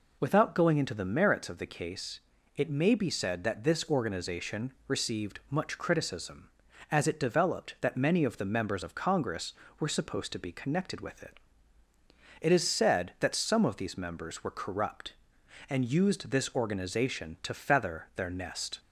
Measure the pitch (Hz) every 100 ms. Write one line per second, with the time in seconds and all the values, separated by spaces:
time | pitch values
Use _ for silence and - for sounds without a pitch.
0 | _ _ 139 196 226 - 170 147 131 107
1 | 92 120 202 120 - 87 85 - 87 98
2 | - - _ _ _ - 147 143 180 240
3 | 175 - 95 90 104 101 127 160 - 139
4 | 113 92 85 87 - 107 127 - - 135
5 | - 110 104 - _ 147 - - - 165
6 | - 85 - 73 - _ _ - - 151
7 | 139 - 127 147 175 110 - - 127 127
8 | 143 180 135 - 98 113 104 98 85 -
9 | 180 190 113 82 - - - _ 151 -
10 | 165 - - 95 90 - 135 170 185 -
11 | - - - - _ _ _ _ _ _
12 | _ _ - - 160 175 - - 214 95
13 | 90 - 135 - - 226 165 101 92 -
14 | 87 82 82 - 98 - - 95 104 -
15 | - - _ _ _ - - 135 123 151
16 | 202 - 110 131 - 139 110 98 92 113
17 | 127 - 80 80 - 107 - 139 101 80
18 | - - 92 90 85 - - - _